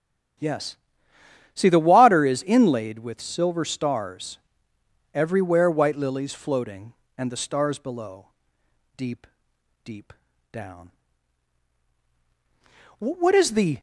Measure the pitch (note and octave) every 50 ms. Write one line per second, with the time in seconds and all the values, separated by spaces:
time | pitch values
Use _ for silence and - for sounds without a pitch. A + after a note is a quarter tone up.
0 | _ _ _ _ _ _ _ _ D3 D#3 C#3 G#2 - - - _ _ _ _ _
1 | _ _ _ _ _ _ - _ _ _ _ - - F#3+ E3+ E3+ D#3 E3 F3+ A3
2 | B3+ A#3+ F#3+ D#3+ D3 C3+ C3 B2 - - A3 B3+ A#3+ F#3 C3+ A2+ A2 A2 G#2+ A2+
3 | A2+ A#2+ A2 - - - - - E3+ F3+ E3+ E3+ D3+ - - - D#3 D3 C#3 A2+
4 | G2+ F#2 F#2 F#2 - - - _ _ _ _ _ _ _ _ _ _ _ _ _
5 | _ _ _ C#3+ D#3 D#3+ F#3 G3 F#3+ F3 E3+ E3+ F3 F3+ D#3+ D3+ D3 D3 D3+ C#3+
6 | C#3+ C3+ C3 C3+ C#3 C3+ - - - D3+ C#3 B2+ A#2+ G#2+ G2+ F#2+ G2+ A#2 _ _
7 | _ _ _ - C3 B2 B2 - - - D3+ C#3+ D3 D3 C#3 - _ C3+ B2 A#2+
8 | A2 G2 F#2+ G2 - _ _ _ _ _ _ _ _ _ _ _ _ _ _ -
9 | C3 B2 A#2+ _ - _ _ _ _ _ _ _ _ _ _ _ _ - A2 G#2
10 | - _ - _ _ _ _ _ _ _ - A2+ G#2 F#2+ F2+ F2+ F2 F2 _ _
11 | _ _ _ _ _ _ _ _ _ _ _ _ _ _ _ _ _ _ _ _
12 | _ _ _ _ _ _ _ _ _ _ _ _ _ _ _ - - - _ _
13 | G#3 B3+ F4 F#4 F4 F4+ F#4+ G4+ F4 B3+ A3 A3 G3+ E3 C#3 -